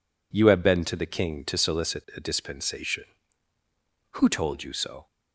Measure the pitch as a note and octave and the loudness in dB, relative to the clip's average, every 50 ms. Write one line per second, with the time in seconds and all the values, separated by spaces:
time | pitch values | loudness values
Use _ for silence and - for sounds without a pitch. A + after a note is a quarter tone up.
0 | _ _ _ _ _ _ - G2+ A2 G#2+ G2 F2+ F2 G2+ F#2 F2 E2 - - E2 | _ _ _ _ _ _ 0 6 8 8 8 8 6 4 4 4 2 -2 -4 -6
1 | F2 - - - F#2+ E2 D#2 C#2+ C#2 - - E2 - - D#2+ E2 E2 - - - | -6 -6 -4 -4 -4 -4 -4 -8 -8 -6 -2 -2 -2 0 0 -2 -2 -4 -6 -8
2 | _ - - - C#2+ - D2+ - _ - C#2+ C2+ - - - - - - - - | _ -12 -16 -10 -8 -6 -6 -6 _ -8 -10 -8 -8 -8 -8 -8 -6 -6 -6 -6
3 | - _ _ _ _ _ _ _ _ _ _ _ _ _ _ _ _ _ _ _ | -8 _ _ _ _ _ _ _ _ _ _ _ _ _ _ _ _ _ _ _
4 | _ _ - - - - - - E2 D2+ C#2+ C#2 - C2+ B1 - - - - - | _ _ -2 2 2 2 2 2 -2 -4 -4 -6 -10 -10 -8 -8 -8 -8 -10 -16
5 | - _ _ _ _ _ | -18 _ _ _ _ _